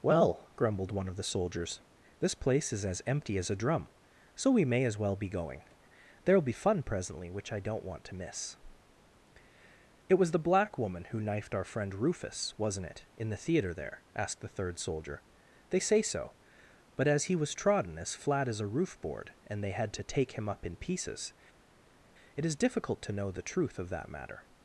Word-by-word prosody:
"Well," - - +6
grumbled 100 -5 +1
one 100 -2 -2
of 90 - -6
the - - -5
soldiers, 90 -3 -2 0.4
"this - - +3
place 135 0 +2
is 105 -2 -2
as 95 -1 -2
empty 125 -5 0
as 90 +2 -1
a - - +1
drum, 120 +12 +1 0.5
so 270 - +4
we 230 -9 +7
may 125 0 +4
as 115 -5 +1
well 100 -2 +1
be 100 0 -5
going. 85 -5 -5 0.6
There'll 190 +2 +9
be 120 -1 -3
fun 205 -4 +6
presently 90 -6 -5
which 100 +4 -8
I 105 - -2
don't 110 +2 -4
want 95 - -9
to - - -11
miss." 90 -2 -6 1.5
"It 190 - +10
was 185 -3 +5
the 170 -1 +2
black 195 +4 +5
woman 90 -4 -3
who 110 +2 -5
knifed 105 +1 -3
our 95 - 0
friend 100 0 -4
Rufus, 145 - -1
wasn't 100 -4 -1
it, - - -14
in 115 -1 -4
the 105 - -3
theatre 100 - +2
there?" - - -9
asked - - -2
the - - -9
third 90 -3 -5
soldier. 80 -2 -5 0.5
"They 185 - +4
say 215 +3 +6
so; 215 - -2 0.6
but 130 - +3
as 145 0 +5
he 185 - +2
was 150 -4 +1
trodden 170 - +3
as 85 - -3
flat 140 -2 +1
as 110 -3 -2
a 105 - -1
roof 165 - -1
board, - - -8
and 105 0 -6
they 100 - -2
had 110 +1 -2
to - - -5
take 135 -3 +1
him 105 -1 -5
up 100 - -6
in 85 0 -7
pieces, 180 +1 -4 1.0
it 145 - -2
is 160 -2 +1
difficult 245 - +1
to - - -4
know 100 -1 -3
the 90 -1 -8
truth 175 -7 -1
of 90 -2 -6
that - - -6
matter. - - -12
110 Hz, 205 wpm, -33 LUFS, 95-150 Hz, 1.5 s, It